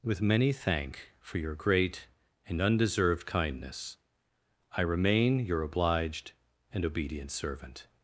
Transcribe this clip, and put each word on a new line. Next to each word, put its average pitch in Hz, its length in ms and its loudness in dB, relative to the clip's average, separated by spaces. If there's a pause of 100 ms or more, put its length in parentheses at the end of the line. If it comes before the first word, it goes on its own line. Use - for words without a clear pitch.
With 107 160 0
many 110 320 4
thank 73 680 -4
for - 180 -8
your 78 160 -2
great 92 560 2 (380)
and 87 160 -2
undeserved 101 640 2
kindness, 69 720 -4 (720)
I - 80 -4
remain 104 600 2
your 90 220 0
obliged 82 720 0 (400)
and 87 140 -2
obedient 76 460 -4
servant. 69 540 -8 (180)